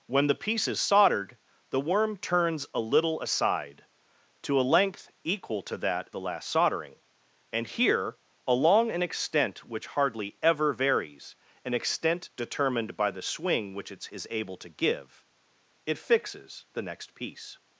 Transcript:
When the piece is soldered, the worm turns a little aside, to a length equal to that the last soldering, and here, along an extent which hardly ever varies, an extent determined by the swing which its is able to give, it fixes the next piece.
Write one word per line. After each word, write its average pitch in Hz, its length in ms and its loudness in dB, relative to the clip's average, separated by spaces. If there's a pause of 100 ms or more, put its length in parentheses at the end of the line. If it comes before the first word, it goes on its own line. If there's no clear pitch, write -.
When 139 200 4
the 143 80 4
piece - 320 -2
is 117 140 -2
soldered, 151 560 4 (320)
the 135 100 2
worm 202 380 0
turns 170 560 0
a 127 60 0
little 156 400 2
aside, 87 640 -2 (580)
to 139 180 2
a 127 60 4
length 180 440 2 (140)
equal 160 400 -4
to 104 140 -8
that 90 340 -2
the 101 80 -8
last 90 300 -6
soldering, 95 460 0 (560)
and 117 160 -2
here, 123 500 0 (300)
along 170 420 4
an 175 140 -2
extent - 600 -2
which 113 240 -8
hardly 113 540 -2
ever 156 320 2
varies, 104 640 -2 (280)
an 123 100 -2
extent 160 640 -2
determined 123 600 -2
by 104 140 2
the 95 120 -8
swing 127 520 -2
which 98 180 -8
its - 180 -14
is 104 200 -10
able 101 260 -4
to - 120 -16
give, 82 560 -4 (600)
it 156 140 -2
fixes - 760 -2
the 113 100 -4
next - 320 -10
piece. - 460 -12 (200)